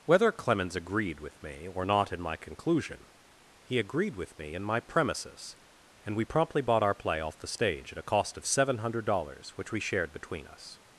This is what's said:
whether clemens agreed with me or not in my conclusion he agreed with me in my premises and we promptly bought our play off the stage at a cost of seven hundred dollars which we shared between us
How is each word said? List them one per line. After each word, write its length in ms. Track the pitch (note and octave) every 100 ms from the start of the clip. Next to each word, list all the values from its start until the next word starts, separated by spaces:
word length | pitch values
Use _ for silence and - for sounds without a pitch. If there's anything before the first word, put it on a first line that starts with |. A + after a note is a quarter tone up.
whether 260 | - F3+ A#3
clemens 440 | - - G#2 F2+
agreed 440 | F2 E2 G#2 G2 D2
with 240 | D2 -
me 240 | D#2+ C#2 F2+
or 180 | F#2
not 300 | F#2 G#2 G2
in 80 | F2
my 160 | E2+ D#2+
conclusion 720 | - D#2 - E3 - - - - - - - -
he 160 | - B2
agreed 360 | G2+ C#3+ G#3
with 240 | G#2 D#2+ -
me 160 | D2+
in 80 | E2+
my 160 | G2+ A2+
premises 800 | - E3+ B2 - - - - - - - - - G#2
and 100 | G#2+
we 80 |
promptly 400 | A2+ D#3 E3 D#3
bought 220 | B2 A2+
our 100 | G2+
play 280 | G2+ G2+ D#2+
off 180 | D#2 -
the 80 | -
stage 440 | - A2 D2 C2
at 60 | E2
a 60 |
cost 340 | - G#2 F#2+ -
of 80 |
seven 340 | - - C#3 B2
hundred 260 | A2+ A2+
dollars 460 | G#2+ G2 D2 C2+ -
which 200 | - -
we 80 | G#2+
shared 340 | - G2 D#2+
between 340 | - - E2+ -
us 320 | - - - -